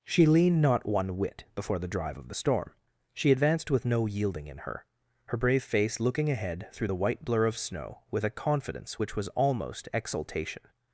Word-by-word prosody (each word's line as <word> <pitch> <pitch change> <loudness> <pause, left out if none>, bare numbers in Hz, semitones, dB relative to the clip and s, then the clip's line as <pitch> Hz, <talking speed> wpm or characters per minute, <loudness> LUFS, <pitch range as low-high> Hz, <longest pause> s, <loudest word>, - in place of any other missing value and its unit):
She 170 - +6
leaned 165 +1 +6
not 130 -5 +4
one 95 -3 -1
whit 100 - -4
before 100 -1 -2
the 90 - -5
drive 80 -7 -4
of 70 -3 -14
the - - -10
storm. - - 0 0.4
She 140 - +4
advanced 150 +5 +3
with 130 -4 +2
no 120 -2 +2
yielding 100 -8 -3
in 70 - -13
her, - - -9 0.4
her 120 - -3
brave 125 +3 +3
face 110 +1 0
looking 140 +6 +1
ahead 95 - -4
through 110 - -3
the 95 -3 -1
white 95 +3 -1
blur 115 -2 +3
of 115 0 0
snow 80 - -6
with - - -1
a 105 - +2
confidence 145 -1 -3
which 110 -1 -4
was 105 -1 -2
almost 135 -4 -1
exultation. - - -4
110 Hz, 200 wpm, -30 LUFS, 95-135 Hz, 0.4 s, She